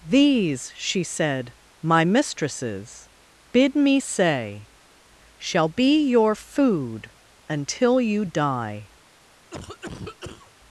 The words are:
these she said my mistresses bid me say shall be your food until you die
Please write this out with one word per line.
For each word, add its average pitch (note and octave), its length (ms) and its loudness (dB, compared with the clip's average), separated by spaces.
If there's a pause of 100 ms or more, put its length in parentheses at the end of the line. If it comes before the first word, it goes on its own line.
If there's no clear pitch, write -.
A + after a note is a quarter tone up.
these G#3 720 2
she - 280 -4
said C3+ 500 -4 (280)
my E3 220 4
mistresses C#3 1040 -4 (420)
bid C4+ 240 4
me C#4 240 4
say A#2+ 720 -2 (680)
shall E3 320 0
be C#4 400 2
your A3 260 4
food C#3+ 760 -2 (380)
until A#3+ 520 0
you G#3+ 240 -2
die B2 680 -4 (1800)